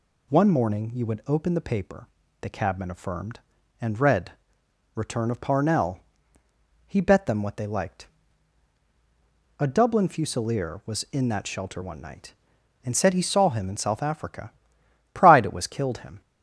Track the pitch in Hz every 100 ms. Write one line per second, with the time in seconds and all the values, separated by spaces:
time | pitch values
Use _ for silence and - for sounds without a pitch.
0 | _ _ _ 147 208 151 113 104 110 123
1 | 113 110 - 156 180 170 - 110 - -
2 | - _ _ _ 101 - 101 95 90 90
3 | - 87 101 117 _ _ _ _ 117 104
4 | 143 104 - - _ _ _ _ _ -
5 | 107 120 113 120 - 139 147 156 87 -
6 | _ _ _ _ _ _ _ _ _ 196
7 | 185 196 - 107 101 - 104 104 82 -
8 | - _ _ _ _ _ _ _ _ _
9 | _ _ _ _ _ - 143 131 240 226
10 | 180 - 156 131 110 113 82 85 - 107
11 | - 139 123 101 - - 95 - 92 78
12 | 73 - - _ _ _ _ _ 123 120
13 | 190 185 175 202 190 113 95 101 104 107
14 | 147 156 - - - _ _ _ _ _
15 | _ - 185 143 101 90 - - 139 110
16 | - 98 _ _